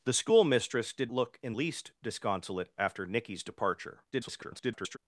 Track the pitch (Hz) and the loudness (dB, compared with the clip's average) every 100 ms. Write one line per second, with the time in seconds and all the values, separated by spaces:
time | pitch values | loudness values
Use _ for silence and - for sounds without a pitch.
0 | 127 123 - 226 175 123 - 123 110 - | 2 0 6 8 8 4 4 -2 -2 -4
1 | 123 123 120 - 123 110 160 - - _ | -2 0 -2 -4 -6 -2 -2 -4 -14 _
2 | 117 - 110 95 - 92 90 - 98 - | -8 -4 -2 -2 -2 -6 -6 -2 -2 -2
3 | 90 113 - 90 - - 98 87 - - | -2 -2 -4 -10 -10 0 0 0 -8 -16
4 | _ 131 - - - - 127 113 95 - | _ -6 -6 -12 -12 -4 -4 -4 -8 -8